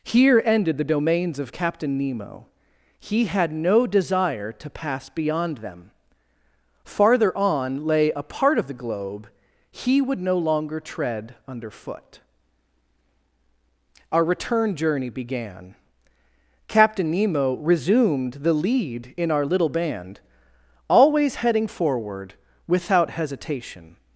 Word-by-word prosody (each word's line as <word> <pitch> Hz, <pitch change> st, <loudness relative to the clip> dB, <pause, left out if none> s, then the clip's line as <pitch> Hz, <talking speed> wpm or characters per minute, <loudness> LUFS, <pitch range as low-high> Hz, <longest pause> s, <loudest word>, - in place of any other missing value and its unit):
Here 245 Hz, 0 st, +6 dB
ended 210 Hz, -, +2 dB
the 150 Hz, -, 0 dB
domains 160 Hz, +1 st, 0 dB
of 135 Hz, -4 st, -7 dB
Captain 155 Hz, -5 st, -3 dB
Nemo. 130 Hz, -7 st, -6 dB, 0.5 s
He 230 Hz, +3 st, 0 dB
had 180 Hz, -6 st, 0 dB
no 190 Hz, +10 st, +3 dB
desire 185 Hz, -, 0 dB
to 150 Hz, +7 st, -14 dB
pass 135 Hz, -4 st, -7 dB
beyond 155 Hz, +1 st, -3 dB
them. 90 Hz, -5 st, -13 dB, 0.9 s
Farther 215 Hz, -1 st, +3 dB
on 145 Hz, -8 st, -1 dB
lay 155 Hz, -1 st, +3 dB
a 145 Hz, -, -6 dB
part 275 Hz, -, +1 dB
of -, -, 0 dB
the 140 Hz, -, -8 dB
globe 105 Hz, -4 st, -8 dB, 0.4 s
he 265 Hz, +3 st, +1 dB
would 270 Hz, -7 st, -2 dB
no 185 Hz, 0 st, 0 dB
longer 155 Hz, -1 st, -2 dB
tread 115 Hz, -2 st, -6 dB
underfoot. 115 Hz, -5 st, -13 dB, 1.9 s
Our 165 Hz, +1 st, +3 dB
return 220 Hz, +4 st, -1 dB
journey 145 Hz, -5 st, -1 dB
began. 115 Hz, -8 st, -8 dB, 0.9 s
Captain 215 Hz, -6 st, +4 dB
Nemo 160 Hz, -9 st, +1 dB
resumed 160 Hz, -, +1 dB
the 165 Hz, +2 st, +2 dB
lead 150 Hz, -, -2 dB
in 170 Hz, -2 st, -1 dB
our 145 Hz, -1 st, +1 dB
little 175 Hz, +1 st, +1 dB
band, 140 Hz, -, -5 dB, 0.7 s
always 290 Hz, 0 st, +6 dB
heading 225 Hz, -2 st, +1 dB
forward 105 Hz, -, -4 dB, 0.3 s
without 175 Hz, 0 st, +2 dB
hesitation. 135 Hz, -, -7 dB
155 Hz, 115 wpm, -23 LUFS, 130-190 Hz, 1.9 s, Here